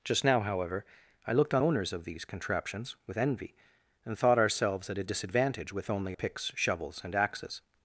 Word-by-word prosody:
Just - - +2
now, 130 -4 +6
however, 95 -1 -3 0.4
I - - 0
looked 150 -1 +4
on 135 0 +5
owners 150 - +2
of 85 -2 -6
these 85 -1 -8
contraptions 115 +6 -4
with - - -9
envy, 125 -2 -1 0.5
and 110 -2 -6
thought 120 +1 +6
ourselves 100 -3 +2
at 100 0 -5
a 100 - -2
disadvantage 115 +1 0
with 100 +3 -5
only 95 -3 -3
picks, 90 - -4
shovels, - - -1
and - - -8
axes. - - 0
105 Hz, 185 wpm, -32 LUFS, 95-125 Hz, 0.5 s, now